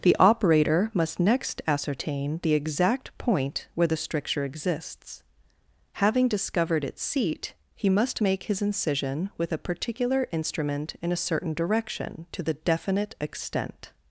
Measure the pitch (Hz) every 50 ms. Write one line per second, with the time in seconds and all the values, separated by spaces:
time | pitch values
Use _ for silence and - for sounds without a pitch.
0 | - 185 - - 170 202 226 - - 170 160 156 151 147 156 170 208 220 - 180
1 | 165 - - - 170 196 240 262 - - - - - - 147 147 - - 139 -
2 | - 156 143 139 139 143 151 165 - 165 151 151 147 156 147 - 180 185 247 262
3 | _ - _ - - - 208 151 135 180 - - - _ _ - 175 156 160 -
4 | - - - 147 - - - 151 139 135 139 151 - 180 160 156 - - - _
5 | - - - - _ _ _ _ _ _ _ _ _ _ _ _ _ _ _ -
6 | 196 214 220 254 254 247 214 196 - - - 175 170 165 170 156 143 - - -
7 | - - - 175 214 165 151 - - - - _ _ _ _ - - 196 190 196
8 | 240 262 - - 214 190 190 190 - - 202 185 208 208 202 - - 160 143 139
9 | 143 135 135 151 185 196 _ - 170 - 165 156 _ - 175 - - - 220 -
10 | 240 247 262 269 262 - - 160 156 - - - 147 147 143 143 151 - - -
11 | - 170 175 165 - - 170 - - 165 156 - 165 175 214 226 220 - - -
12 | - - - - 165 _ - - 156 160 151 - _ 165 165 165 - - 190 196
13 | 208 208 - _ 156 151 - - - - - 131 113 - - _ - - _ _
14 | _ _